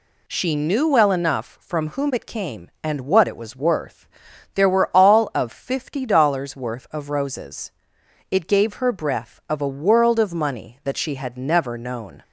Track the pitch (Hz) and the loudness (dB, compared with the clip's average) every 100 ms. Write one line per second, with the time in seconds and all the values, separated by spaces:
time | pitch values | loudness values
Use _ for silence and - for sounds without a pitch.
0 | _ _ _ - 175 151 151 208 320 269 | _ _ _ -4 -2 -2 0 0 2 4
1 | 202 180 170 123 - _ _ 170 156 - | 4 2 0 0 -4 _ _ -4 -2 -4
2 | 285 254 - 226 175 107 87 _ 156 147 | -2 -4 -6 -8 -6 -8 -14 _ -6 -4
3 | 127 202 147 95 110 131 156 131 69 _ | 2 4 4 -2 -12 -2 0 0 -4 _
4 | _ _ - - _ - 196 190 180 185 | _ _ -20 -20 _ 0 2 4 4 6
5 | 190 214 226 - 120 - - 262 - 285 | 6 6 4 -2 -4 -6 -6 -6 -4 -8
6 | 247 180 151 135 139 135 120 117 - 151 | 2 4 4 0 -6 -6 -6 -6 -8 -10
7 | 143 147 143 113 73 - - _ _ _ | -4 -2 -2 -6 -12 -12 -16 _ _ _
8 | _ _ _ 185 160 196 214 - 254 196 | _ _ _ -4 2 2 2 0 -2 -2
9 | 151 120 113 _ _ 151 143 135 165 233 | -2 -2 -6 _ _ -4 -2 -2 2 4
10 | 233 226 208 170 147 123 101 - 139 135 | 4 2 0 0 -2 -4 -12 -8 -6 -4
11 | - 135 135 127 135 170 127 117 123 123 | -6 -6 -6 -6 0 0 0 -6 -6 -8
12 | 101 73 _ | -10 -16 _